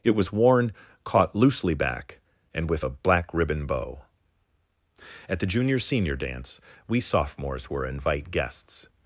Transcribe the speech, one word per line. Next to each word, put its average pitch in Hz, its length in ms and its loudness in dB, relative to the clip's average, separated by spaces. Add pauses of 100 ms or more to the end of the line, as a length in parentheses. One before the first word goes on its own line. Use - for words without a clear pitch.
It 117 80 6
was 104 200 2
worn 120 420 4 (300)
caught 95 320 2
loosely 107 380 4
back 67 460 -4 (340)
and 80 160 -4
with 80 140 0
a 76 60 -4
black 87 440 0
ribbon 78 340 -2
bow. 64 360 -6 (1300)
At 92 100 -4
the - 80 -2
Junior 127 320 2
Senior 95 380 0
dance 64 440 -8 (280)
we 120 120 0
sophomores 69 680 -2
were 67 160 -4
invite 71 460 -4
guests - 580 -6 (160)